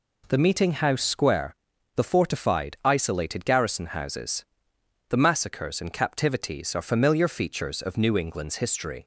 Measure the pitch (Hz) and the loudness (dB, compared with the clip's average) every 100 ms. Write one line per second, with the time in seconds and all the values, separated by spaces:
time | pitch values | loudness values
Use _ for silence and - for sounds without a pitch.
0 | _ _ _ 135 175 190 185 147 151 131 | _ _ _ 4 4 4 2 2 2 2
1 | - - 139 92 71 - _ _ _ - | -2 2 2 2 -2 -12 _ _ _ -4
2 | - 180 175 143 117 85 71 - 131 139 | 2 2 2 0 0 0 -2 -2 2 2
3 | - 92 82 - - 127 113 - 82 85 | 0 -2 -2 -4 2 2 2 -2 -6 -6
4 | 71 - 60 - _ _ _ _ _ _ | -6 -8 -8 -10 _ _ _ _ _ _
5 | _ 120 160 156 95 - 73 - 85 - | _ 2 4 2 -6 -6 -8 -6 -8 -2
6 | 113 - 151 131 - 71 - 87 - 113 | -4 0 -2 -2 -6 -8 -4 -6 0 2
7 | 139 156 170 - 87 - 69 - 95 110 | 4 4 0 -2 -6 -4 -6 -4 -4 0
8 | 110 101 82 80 76 - 120 - 80 64 | 2 2 -2 -6 -6 -4 -4 -2 -6 -8